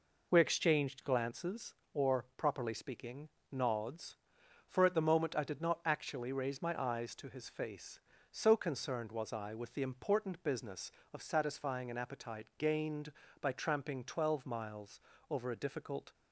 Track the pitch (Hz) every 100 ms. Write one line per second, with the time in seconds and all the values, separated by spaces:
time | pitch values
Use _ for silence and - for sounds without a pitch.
0 | _ _ _ 170 160 - 175 151 139 -
1 | - 127 117 - 175 220 - _ _ 151
2 | 135 127 - - 151 139 120 113 - 123
3 | 117 131 151 _ _ 131 123 107 110 160
4 | - - _ _ - - _ - 185 175
5 | 156 160 160 - 143 139 170 170 160 151
6 | - 139 123 135 131 139 170 170 131 117
7 | 120 - 131 135 - - 117 101 - -
8 | _ - _ - 220 220 175 135 - 123
9 | 110 113 110 113 104 110 117 - 131 127
10 | - 208 190 180 156 127 113 92 - -
11 | - - - 160 151 - 143 127 123 123
12 | 123 - 123 110 - _ 156 156 156 151
13 | 151 - - - 139 131 - 147 139 135
14 | 123 - 156 151 131 117 107 107 101 -
15 | - - _ 139 123 110 139 160 - 139
16 | - _ _